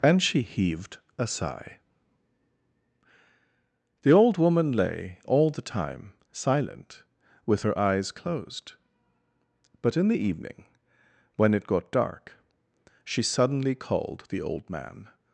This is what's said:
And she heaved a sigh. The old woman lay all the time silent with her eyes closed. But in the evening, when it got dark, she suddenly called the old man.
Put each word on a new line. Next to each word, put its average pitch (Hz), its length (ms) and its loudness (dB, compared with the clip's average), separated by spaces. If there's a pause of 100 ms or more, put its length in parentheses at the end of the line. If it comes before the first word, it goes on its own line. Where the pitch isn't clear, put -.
And 170 180 6
she - 200 0
heaved 90 560 -2 (200)
a 117 100 -4
sigh. - 520 -8 (2250)
The 135 100 4
old 208 260 6
woman 165 340 2
lay 90 540 -2
all 151 260 2
the 147 100 -8
time 78 520 -8 (180)
silent - 720 -4 (420)
with 107 180 0
her 107 160 0
eyes 98 340 0
closed. - 640 -10 (1080)
But 120 160 0
in 190 100 2
the 226 100 2
evening, 82 480 -4 (680)
when 107 180 4
it 101 120 0
got 92 260 -2
dark, - 420 -4 (680)
she - 180 -4
suddenly 135 540 0
called - 540 -4
the 92 120 -6
old 78 280 -6
man. 73 400 -12 (240)